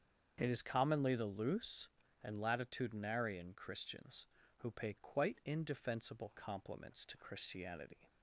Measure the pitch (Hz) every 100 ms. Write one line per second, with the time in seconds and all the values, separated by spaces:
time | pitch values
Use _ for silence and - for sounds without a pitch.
0 | _ _ _ - 123 120 - 127 143 151
1 | 135 123 107 98 117 202 - - - _
2 | _ _ 113 107 107 120 123 - 123 110
3 | 104 117 113 92 87 92 - - - -
4 | - - - - - _ 120 - 110 101
5 | - - 165 - - 156 156 135 - 113
6 | - 113 107 - - 98 - - 110 -
7 | - - - 101 - 92 90 85 67 -
8 | - _